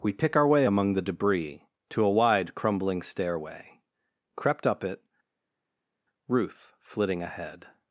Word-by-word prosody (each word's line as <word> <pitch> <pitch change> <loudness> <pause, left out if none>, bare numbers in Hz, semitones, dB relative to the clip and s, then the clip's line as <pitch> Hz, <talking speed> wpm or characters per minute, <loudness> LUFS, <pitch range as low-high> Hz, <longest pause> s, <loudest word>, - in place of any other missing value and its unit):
We 105 - -1
pick 155 +10 -1
our 145 -1 +6
way 145 -2 +6
among 100 -4 +3
the 95 - 0
debris 90 -5 -2 0.2
to 110 - +1
a 100 - +4
wide 105 -4 +3
crumbling 95 -4 -1
stairway, 85 -3 -7 0.5
crept - - -1
up - - 0
it, - - -7 1.2
Ruth - - -2
flitting 95 -4 -3
ahead. 85 0 -11
100 Hz, 135 wpm, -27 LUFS, 90-105 Hz, 1.2 s, our